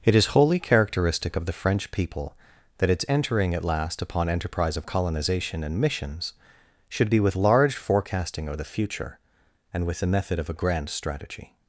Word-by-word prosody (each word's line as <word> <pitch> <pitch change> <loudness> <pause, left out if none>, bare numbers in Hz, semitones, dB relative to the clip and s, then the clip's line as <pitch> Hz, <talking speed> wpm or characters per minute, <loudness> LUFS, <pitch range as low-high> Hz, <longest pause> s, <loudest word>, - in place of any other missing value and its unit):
It 115 - +6
is 110 - +7
wholly 150 +6 +5
characteristic 100 - +2
of 85 - -3
the 95 - -3
French 95 +2 -1
people 75 -6 -5 0.4
that 95 - +3
its 90 - +2
entering 115 -10 +1
at 85 - -3
last 80 0 -2
upon 90 -2 -2
enterprise 85 -1 -2
of 80 0 -7
colonization 90 -1 -2
and 80 +7 -4
missions 85 - -2 0.6
should - - 0
be 115 -2 +5
with 100 -2 +2
large 120 +8 +5
forecasting 90 -6 -2
of 75 - -6
the 75 - -6
future 105 -2 -6 0.5
and 85 0 -2
with 85 0 -4
the 95 - -1
method 95 -2 0
of 80 - -5
a 85 - -5
grand 80 -3 -2
strategy. 75 -2 -7
90 Hz, 180 wpm, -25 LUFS, 80-105 Hz, 0.6 s, is